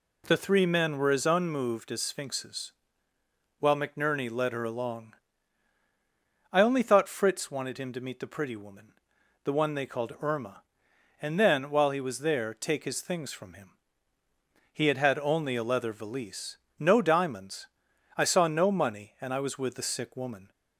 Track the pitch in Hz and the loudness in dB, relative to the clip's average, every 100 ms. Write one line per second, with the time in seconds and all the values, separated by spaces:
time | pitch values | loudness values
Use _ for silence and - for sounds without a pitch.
0 | _ _ - 165 - 196 180 170 160 143 | _ _ 0 0 4 2 4 2 0 0
1 | 139 139 160 175 175 147 123 113 - 113 | 0 2 2 0 0 -2 -4 -4 -6 -8
2 | - - 135 - 110 - - _ _ _ | -6 -8 -8 -10 -10 -14 -14 _ _ _
3 | _ _ _ _ _ _ 147 147 143 - | _ _ _ _ _ _ 0 2 -2 -4
4 | 151 143 120 117 127 117 117 117 123 113 | -2 -2 -4 -2 -4 -2 -6 -6 -6 -8
5 | 113 _ _ _ _ _ _ _ _ _ | -14 _ _ _ _ _ _ _ _ _
6 | _ _ _ _ _ 185 220 262 - 202 | _ _ _ _ _ 4 4 4 6 6
7 | - - 196 185 - 135 131 127 131 123 | 6 2 2 2 -6 -6 -6 -6 -8 -8
8 | 127 - 127 - 143 107 104 98 107 _ | -8 -8 -10 -6 -6 -6 -12 -20 -20 _
9 | _ _ _ _ - 143 156 143 131 127 | _ _ _ _ -4 0 0 -2 -6 -4
10 | 117 - 147 151 104 95 _ _ _ _ | -6 -4 -2 -2 -4 -14 _ _ _ _
11 | _ _ 151 165 214 139 143 147 143 139 | _ _ -4 4 4 4 2 2 2 2
12 | 131 120 151 143 110 110 - 147 - 123 | -6 -2 0 0 -2 -6 -4 -2 -2 -8
13 | - 175 139 - 101 87 95 _ _ _ | -6 -8 -8 -12 -16 -18 -20 _ _ _
14 | _ _ _ _ _ _ _ - 151 135 | _ _ _ _ _ _ _ 0 2 4
15 | 143 135 143 160 143 123 113 127 113 104 | 4 4 2 0 0 -2 0 0 0 -6
16 | 107 131 101 - - - _ _ 151 233 | -8 -8 -8 -10 -14 -16 _ _ 4 4
17 | 160 160 180 101 95 - - _ _ _ | 6 4 2 -6 -12 -16 -18 _ _ _
18 | _ - 151 190 165 156 190 190 135 104 | _ -2 2 4 4 4 2 4 0 -2
19 | 104 _ 131 131 139 - 127 - - - | -16 _ -6 -4 -4 -4 -4 -4 -8 -6
20 | 120 131 127 101 95 _ _ | -8 -8 -10 -10 -18 _ _